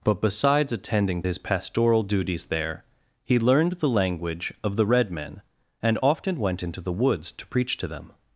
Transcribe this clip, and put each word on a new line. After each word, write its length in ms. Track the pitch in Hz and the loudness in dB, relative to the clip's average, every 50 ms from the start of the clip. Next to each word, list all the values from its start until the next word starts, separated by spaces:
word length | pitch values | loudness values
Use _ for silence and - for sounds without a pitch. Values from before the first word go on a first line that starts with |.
| _ | _
But 180 | 107 104 92 | 0 0 2
besides 520 | - 104 - - - 139 143 147 151 135 123 | 0 -2 0 2 2 2 2 2 0 -2 -4
attending 480 | 101 - - 113 104 101 95 90 87 82 | -6 -4 -2 0 2 2 2 0 -2 -2
his 140 | 92 87 | -2 -4
pastoral 640 | - - - 98 90 - - - 117 117 117 113 113 | -4 -2 -2 -2 -2 -2 -4 0 2 2 4 2 2
duties 440 | 107 98 104 98 87 87 90 82 - | 2 0 0 0 0 0 -4 -6 -4
there, 400 | - 82 80 78 80 80 - _ _ _ _ _ _ _ _ _ | -4 -4 -2 -2 -4 -6 -10 _ _ _ _ _ _ _ _ _
he 140 | - 127 | 0 2
learned 360 | 117 113 120 131 147 160 175 175 | 4 4 4 4 4 4 2 0
the 160 | 175 - 139 | 0 0 2
language 640 | 120 104 95 92 90 80 85 85 82 85 - - - _ - | 2 2 2 2 0 -2 -2 -4 -4 -4 -6 -10 -10 _ -4
of 120 | 104 101 | -2 2
the 100 | 107 107 | 2 2
red 260 | 101 120 123 120 95 | 4 4 2 2 0
men, 300 | 90 78 73 76 - 95 _ _ _ _ _ _ _ _ | -4 -8 -8 -10 -12 -16 _ _ _ _ _ _ _ _
and 160 | - 117 113 - | 0 0 0 2
often 380 | - 139 156 - - 196 180 147 | 2 2 0 0 -2 -4 -2 0
went 240 | 110 95 90 87 92 | 0 0 0 -2 -4
into 160 | 85 80 90 | -6 -6 -6
the 140 | 87 90 87 | -4 -4 -2
woods 380 | 95 123 135 104 82 80 - | 0 2 2 0 0 -4 -12
to 140 | - - - | -14 -14 -18
preach 320 | _ - 127 123 - - | _ -2 -2 -2 -2 -4
to 100 | - - | -6 -6
them. 260 | 76 76 76 78 - - _ _ _ _ | -8 -8 -10 -12 -16 -20 _ _ _ _